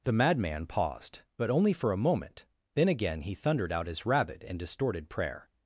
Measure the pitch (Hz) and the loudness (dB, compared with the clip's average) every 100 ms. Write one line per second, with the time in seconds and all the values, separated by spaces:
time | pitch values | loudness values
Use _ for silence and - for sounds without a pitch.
0 | 131 110 139 160 87 76 80 - 80 64 | 2 4 4 4 0 -2 -4 0 0 -2
1 | - - _ - 113 135 208 185 113 95 | -12 -12 _ -4 0 4 4 2 0 2
2 | 139 127 - - - _ _ - 185 139 | 2 0 -4 -16 -20 _ _ 2 2 2
3 | 98 80 82 92 151 151 87 85 85 82 | -2 -2 -6 -4 0 0 0 -2 -4 -4
4 | 113 139 120 - - 90 87 - 135 90 | 0 2 0 -6 -8 -6 -6 -2 -2 -2
5 | 76 - 80 64 - _ | -6 -4 -4 -4 -16 _